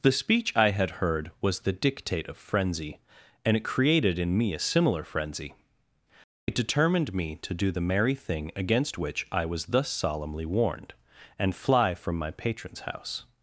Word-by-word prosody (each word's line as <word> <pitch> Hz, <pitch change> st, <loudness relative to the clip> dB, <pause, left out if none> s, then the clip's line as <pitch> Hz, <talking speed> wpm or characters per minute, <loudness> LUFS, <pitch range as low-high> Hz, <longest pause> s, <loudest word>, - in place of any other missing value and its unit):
The 135 Hz, -, +8 dB
speech 225 Hz, -, +2 dB
I 110 Hz, -2 st, +8 dB
had 95 Hz, -3 st, 0 dB
heard 80 Hz, -4 st, -2 dB
was 95 Hz, -2 st, +1 dB
the 95 Hz, -, 0 dB
dictate 95 Hz, -, -1 dB
of -, -, -10 dB
frenzy, 85 Hz, -7 st, -2 dB, 0.5 s
and 110 Hz, -, +5 dB
it 110 Hz, -, 0 dB
created 130 Hz, -, +4 dB
in 90 Hz, 0 st, 0 dB
me 110 Hz, -1 st, +2 dB
a -, -, -5 dB
similar 165 Hz, -, +3 dB
frenzy. 75 Hz, -1 st, -5 dB, 0.9 s
It -, -, -3 dB
determined 150 Hz, -, +2 dB
me 80 Hz, -5 st, -3 dB
to -, -, -4 dB
do 95 Hz, +2 st, 0 dB
the 90 Hz, 0 st, -4 dB
merry 100 Hz, +9 st, +2 dB
thing 80 Hz, -, -5 dB
against 115 Hz, +9 st, +1 dB
which -, -, -3 dB
I 85 Hz, -, 0 dB
was 85 Hz, 0 st, -4 dB
thus 130 Hz, +7 st, +1 dB
solemnly 75 Hz, +1 st, -3 dB
warned, 95 Hz, +1 st, -1 dB, 0.4 s
and 95 Hz, -1 st, +1 dB
fly 120 Hz, -4 st, +3 dB
from 85 Hz, -1 st, -4 dB
my 80 Hz, -1 st, -4 dB
patron's 115 Hz, +4 st, -6 dB
house. -, -, -7 dB
95 Hz, 175 wpm, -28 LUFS, 85-125 Hz, 0.9 s, The